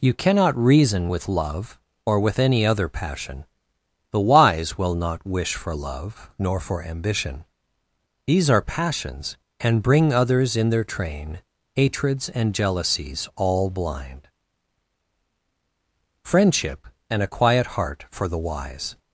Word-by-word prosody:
You 125 -2 +3
cannot 185 -6 +3
reason 120 - +4
with 90 -1 -4
love 90 +2 -4 0.3
or 105 -2 +2
with 110 +2 0
any 130 -4 +4
other 105 -5 +1
passion. 70 -2 -9 0.7
The 105 - +1
wise 100 - +5
will 90 -2 -1
not 85 +1 -5
wish 90 -2 -2
for 85 - -7
love 70 +8 -10
nor 95 -1 -2
for 85 +2 -6
ambition. 85 -3 -4 0.8
These 165 +2 +3
are - - +6
passions 140 - -5 0.2
and 115 -2 +1
bring 150 +5 +5
others 125 0 +2
in 115 0 +1
their 115 -1 +1
train 80 -3 -8 0.3
hatreds 135 0 0
and 110 -5 -2
jealousies 95 -5 -1
all 95 0 0
blind. 70 -7 -8 2.0
Friendship 185 0 +2 0.2
and 110 -3 -1
a 100 - -3
quiet 120 +2 +3
heart - - -5
for - - -4
the 85 -1 -5
wise. 70 -4 -7
100 Hz, 130 wpm, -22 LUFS, 85-125 Hz, 2.0 s, are